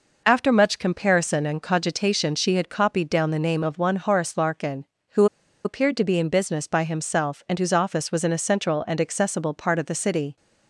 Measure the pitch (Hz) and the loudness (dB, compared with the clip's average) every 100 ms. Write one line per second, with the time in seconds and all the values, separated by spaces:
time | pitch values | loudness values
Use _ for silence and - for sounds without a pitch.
0 | _ _ 214 247 269 220 208 - 185 175 | _ _ 0 2 4 6 4 2 -2 0
1 | 202 180 165 156 147 151 - 180 170 - | 2 2 2 -2 -2 -4 -2 0 0 -2
2 | 202 208 160 151 - 185 170 - 208 185 | -2 0 0 0 0 0 -2 0 0 0
3 | 160 170 156 156 160 160 156 156 180 190 | 0 0 2 0 0 0 -2 0 -2 0
4 | 208 196 165 - 160 160 151 139 - _ | 0 0 0 -2 -2 -2 -6 -6 -12 _
5 | _ - 208 _ _ _ 202 - 277 262 | _ 2 2 _ _ _ -10 0 0 2
6 | 185 175 165 180 196 156 - 165 160 160 | 0 2 2 0 0 -4 -2 -2 -2 -4
7 | - 175 147 143 - 180 180 180 190 160 | -2 -2 -2 -6 -6 -2 2 2 2 -2
8 | - 165 165 165 - 202 - 151 165 165 | -2 -2 0 -2 0 0 2 -2 -2 -2
9 | 160 - 196 180 156 147 180 165 151 165 | -2 0 -2 0 -4 -2 -2 -2 -2 -4
10 | 202 170 143 - _ _ | -2 -2 -4 -10 _ _